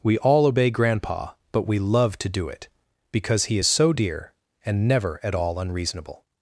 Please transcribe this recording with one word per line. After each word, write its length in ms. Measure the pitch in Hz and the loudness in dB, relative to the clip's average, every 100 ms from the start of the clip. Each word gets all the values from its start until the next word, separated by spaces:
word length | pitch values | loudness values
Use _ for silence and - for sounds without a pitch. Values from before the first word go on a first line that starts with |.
"We 140 | 110 110 | 2 2
all 280 | 131 151 | 4 4
obey 240 | 147 127 123 | 4 4 2
grandpa, 640 | 117 117 107 - 85 82 - _ | 2 2 0 -4 -6 -8 -14 _
but 160 | 110 101 | -2 0
we 120 | 104 | 0
love 380 | 98 117 120 95 | 2 2 2 -2
to 100 | 98 | -6
do 200 | 95 76 | -4 -6
it, 200 | - - _ _ _ _ | -10 -18 _ _ _ _
because 340 | 110 - 110 | -6 -2 -2
he 140 | - 107 | 0 0
is 100 | 90 | 0
so 240 | - 160 | 2 2
dear 400 | 143 101 76 - _ _ _ | 2 -2 -4 -12 _ _ _
and 240 | - 101 113 | -4 0 2
never 320 | 131 98 78 | 2 0 -4
at 100 | 107 | -4
all 240 | 92 85 85 | -2 -2 -4
unreasonable." 640 | 92 90 85 87 76 - _ _ | -6 -4 -6 -8 -14 -18 _ _